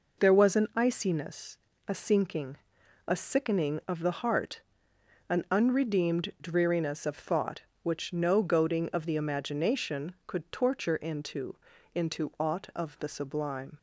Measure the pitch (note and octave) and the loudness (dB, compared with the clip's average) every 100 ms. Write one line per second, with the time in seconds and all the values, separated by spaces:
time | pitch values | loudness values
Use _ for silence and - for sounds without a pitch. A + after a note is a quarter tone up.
0 | _ _ G3 F#3+ G3+ G#3+ G#3+ - B3 - | _ _ 6 8 8 6 0 2 0 0
1 | F#3+ D#3+ D3 - - - _ _ - F#3 | 0 0 -4 -12 -16 -18 _ _ -8 -6
2 | - G#3 F#3+ D#3+ C3 C#3+ _ _ _ _ | 2 2 2 -4 -6 -12 _ _ _ _
3 | - - - C#4 C4 G3+ D3 D3+ - E3+ | -2 -2 0 -2 2 0 0 -2 -4 -2
4 | E3+ - A#3+ E3+ - - _ _ _ _ | -2 0 0 0 -2 -12 _ _ _ _
5 | _ _ _ F3 - G3 A#3+ B3+ B3+ G3 | _ _ _ -2 0 2 2 2 2 2
6 | E3+ E3+ D#3+ - F3 E3+ F3 F3 D3+ D3 | 2 0 -2 -10 -2 2 2 2 0 -2
7 | D3+ D3 - D#3+ - - _ _ E3+ D#3+ | -6 -6 -2 0 0 -8 _ _ -4 -4
8 | - F3 E3+ G3+ F3 E3 D#3+ E3 E3 E3+ | -4 0 2 2 4 2 4 0 0 -2
9 | D#3+ D#3 D3+ C#3+ C#3+ D3 E3+ C4 - C#3+ | -2 -2 0 -4 -4 -2 0 0 -4 -6
10 | D#3 - - F3+ - - B3+ C4+ - D#3+ | -6 -10 -6 -6 -6 -2 0 0 -2 -2
11 | E3 D3+ - D3 B2+ - _ - _ F3 | -2 -6 -6 -6 -8 -10 _ -20 _ -4
12 | E3 - D3+ - D#3+ F3 - - D#3+ - | -2 -2 -6 -2 -2 -2 -6 -6 -6 -6
13 | D3+ - C#3 D3+ D3 C3+ C#3 D3 | -8 -6 -4 -4 -4 -6 -10 -14